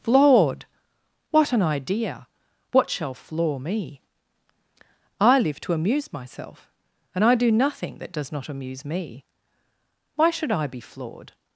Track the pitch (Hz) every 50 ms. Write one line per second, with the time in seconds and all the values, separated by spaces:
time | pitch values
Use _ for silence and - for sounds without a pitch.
0 | _ 226 240 269 285 294 262 220 165 139 135 135 - _ _ _ _ _ _ _
1 | _ _ _ _ _ _ - 311 302 - 254 220 185 160 147 143 135 131 196 226
2 | 233 175 123 - 123 _ _ _ _ _ _ _ _ _ - 254 - - - -
3 | 170 135 127 - - - 156 160 170 160 143 131 131 160 202 220 175 127 139 -
4 | _ _ _ _ _ _ _ _ _ _ _ _ _ _ _ _ - _ _ _
5 | _ _ _ _ 196 233 262 269 214 156 143 - - - 170 160 156 190 262 302
6 | 277 - - 139 123 123 - - - - 147 - _ _ _ _ _ _ _ _
7 | _ _ _ 185 208 233 254 220 247 233 220 220 254 294 - - - 143 131 -
8 | 135 - - 156 143 - 160 143 131 - 139 135 135 131 131 131 - 143 156 185
9 | 175 - 110 - _ _ _ _ _ _ _ _ _ _ _ _ _ _ _ _
10 | _ _ _ 285 311 339 330 - 320 254 214 156 151 135 135 123 - - - 131
11 | 131 113 98 90 - - _ _ _ _ _